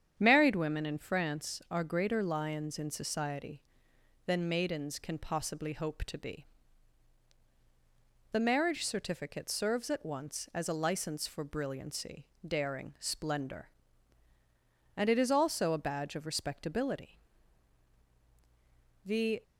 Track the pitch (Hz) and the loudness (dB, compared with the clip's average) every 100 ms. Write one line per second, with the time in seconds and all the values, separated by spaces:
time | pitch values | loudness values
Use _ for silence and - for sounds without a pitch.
0 | _ _ 208 277 294 190 156 151 151 147 | _ _ 8 10 8 6 0 0 -2 -4
1 | - 185 160 151 - - - 170 160 170 | -2 0 0 -2 -6 -10 -4 -4 0 0
2 | 202 226 190 156 156 151 151 151 151 - | 2 2 2 0 0 -2 -4 -4 -4 -4
3 | - - 147 143 143 147 _ _ _ _ | -4 -2 -2 -4 -8 -14 _ _ _ _
4 | _ _ - 180 170 170 180 156 147 - | _ _ 0 2 4 2 2 -2 -4 -6
5 | - 160 - 156 - 147 156 151 156 - | -6 -6 -2 -2 -2 -4 -6 -2 -4 -4
6 | - 175 - - - - _ - - _ | -6 -6 -8 -10 -16 -20 _ -20 -20 _
7 | _ _ _ _ _ _ _ _ _ _ | _ _ _ _ _ _ _ _ _ _
8 | _ _ _ 220 233 262 339 294 - 202 | _ _ _ 2 4 4 4 0 -2 -4
9 | - 175 143 - - - 208 240 233 294 | -4 -6 -6 -8 -6 -2 0 0 -2 -4
10 | 160 139 151 - - - 170 160 160 185 | -4 -6 -6 -8 -6 -4 -2 0 0 0
11 | - 151 - - 147 151 139 135 147 - | -2 -4 -6 -6 -6 -4 -4 -4 -6 -8
12 | - - - _ 165 156 139 135 143 - | -8 -12 -18 _ -2 0 0 -4 -10 -8
13 | - - 156 147 131 85 - _ _ _ | -6 -4 -2 -2 -2 -8 -14 _ _ _
14 | _ _ _ _ _ _ _ _ _ - | _ _ _ _ _ _ _ _ _ 0
15 | 208 233 254 277 320 - 170 156 147 143 | 4 4 6 6 4 2 2 2 0 -2
16 | 143 160 151 - - 143 160 214 269 208 | -4 -6 -4 -4 -4 -4 -4 -2 -2 -4
17 | - - _ _ _ _ _ _ _ _ | -8 -20 _ _ _ _ _ _ _ _
18 | _ _ _ - _ _ _ - _ _ | _ _ _ -20 _ _ _ -20 _ _
19 | 190 220 220 214 _ | -2 0 2 0 _